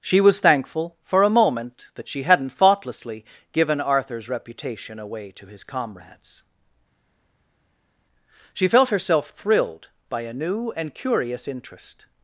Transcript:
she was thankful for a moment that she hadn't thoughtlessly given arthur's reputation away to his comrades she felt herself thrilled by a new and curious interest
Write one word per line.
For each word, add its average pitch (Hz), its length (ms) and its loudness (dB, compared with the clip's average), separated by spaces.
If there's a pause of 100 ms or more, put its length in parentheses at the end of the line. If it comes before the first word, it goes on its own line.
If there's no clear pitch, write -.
she - 180 2
was 196 200 6
thankful 160 640 0
for 190 180 2
a 202 80 4
moment 139 640 0
that - 140 -12
she 139 160 -8
hadn't 139 260 2
thoughtlessly 131 720 2 (280)
given 151 280 0
arthur's 127 500 -2
reputation 117 680 -8
away 107 360 -10
to - 120 -16
his 101 180 -10
comrades 110 800 -10 (2000)
she 185 140 0
felt 247 220 6
herself 175 400 0
thrilled 131 600 -2 (200)
by 117 120 -4
a 117 120 -10
new 196 380 -4
and 156 240 -8
curious 131 520 -2
interest - 600 -12 (180)